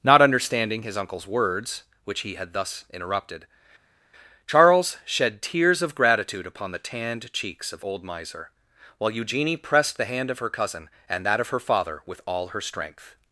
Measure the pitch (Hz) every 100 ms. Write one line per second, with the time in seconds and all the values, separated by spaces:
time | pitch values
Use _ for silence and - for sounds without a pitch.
0 | 131 143 143 127 - 120 110 110 110 98
1 | 95 92 95 117 104 92 117 - _ _
2 | - 98 104 87 90 98 95 - - 92
3 | 87 98 - 82 - _ _ _ _ _
4 | _ - - _ - 151 170 180 175 -
5 | - - 123 104 - 170 170 180 165 -
6 | 120 110 98 98 90 - 98 87 - 120
7 | 117 117 113 - 104 - - 87 98 95
8 | 90 85 82 82 82 _ _ _ - _
9 | 110 113 110 127 156 165 - 147 147 -
10 | 117 127 131 127 113 - 104 82 80 _
11 | _ 90 95 107 117 123 - 107 82 76
12 | - 90 - 90 90 104 - - 78 -
13 | - _ _